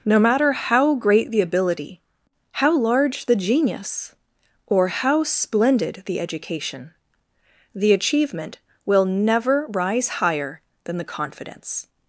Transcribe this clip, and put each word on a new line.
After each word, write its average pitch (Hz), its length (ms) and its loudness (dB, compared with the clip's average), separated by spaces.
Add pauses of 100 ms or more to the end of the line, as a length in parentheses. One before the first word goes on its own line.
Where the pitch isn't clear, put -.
No 214 140 4
matter 262 360 4
how 269 420 2
great 214 340 2
the 220 120 2
ability, 175 600 -2 (520)
how 302 220 2
large 254 520 0
the 240 80 4
genius, 202 800 -2 (500)
or 185 220 2
how 285 360 0
splendid 220 840 0
the 175 120 -4
education, 160 720 -8 (840)
the 208 180 4
achievement 196 640 -2 (260)
will 196 220 4
never 226 640 0
rise 202 400 -2
higher 151 540 -4 (240)
than 175 100 -6
the 170 80 -4
confidence. - 840 -10 (220)